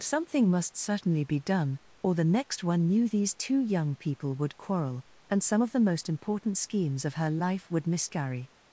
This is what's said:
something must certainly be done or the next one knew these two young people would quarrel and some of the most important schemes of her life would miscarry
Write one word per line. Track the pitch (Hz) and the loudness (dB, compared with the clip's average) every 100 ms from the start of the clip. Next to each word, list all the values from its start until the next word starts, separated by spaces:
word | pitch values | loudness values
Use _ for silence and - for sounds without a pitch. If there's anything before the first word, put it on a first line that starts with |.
something | - 294 339 294 208 | -2 -2 0 4 4
must | 180 - | 4 0
certainly | - - 208 180 160 | -4 -2 0 0 0
be | 143 147 | 0 -2
done | - 190 143 135 - - | 0 0 0 -4 -10 -4
or | 180 | 0
the | 170 | 2
next | 160 214 277 - | 4 2 0 -4
one | 175 170 170 | 0 2 4
knew | 208 233 | 2 2
these | 208 202 | 2 0
two | - - 269 | -4 -2 0
young | 233 185 151 | 2 0 0
people | 139 156 135 143 | -2 -4 -4 -4
would | 135 147 - | -2 -4 -6
quarrel | - 190 139 127 - - - | -4 -2 -2 -6 -12 -20 -2
and | 202 | 0
some | - 214 | 2 2
of | 240 | 2
the | 247 | 2
most | 214 165 - | 2 2 -2
important | 156 - 208 220 | -4 -2 -2 -2
schemes | 190 - 208 160 135 | -4 -2 -2 0 -2
of | 147 | -4
her | 147 160 | -2 -2
life | 156 180 190 - | 0 -2 -4 -2
would | 165 | -2
miscarry | 165 170 - 175 135 127 127 _ _ | 0 -2 -2 -4 -4 -6 -10 _ _